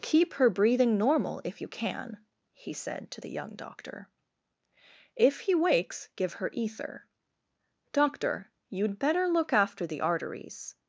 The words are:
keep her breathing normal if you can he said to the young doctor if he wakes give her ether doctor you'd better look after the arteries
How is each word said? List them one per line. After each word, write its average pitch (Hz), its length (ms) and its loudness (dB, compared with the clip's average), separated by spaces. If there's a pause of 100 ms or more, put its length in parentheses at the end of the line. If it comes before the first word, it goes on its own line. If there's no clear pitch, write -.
keep 339 320 4
her 254 160 4
breathing 226 480 4
normal 208 460 2
if - 180 -6
you - 60 -6
can - 500 -6 (340)
he - 220 -12
said - 380 -8
to - 100 -12
the - 100 -10
young 147 260 -8
doctor - 540 -14 (1040)
if 277 260 4
he 370 120 2
wakes 320 640 2
give 185 180 -2
her - 200 -4
ether - 520 -6 (840)
doctor 190 580 0 (200)
you'd 202 300 -2
better 349 280 0
look 330 240 0
after 202 340 0
the 156 140 -6
arteries - 760 -6 (120)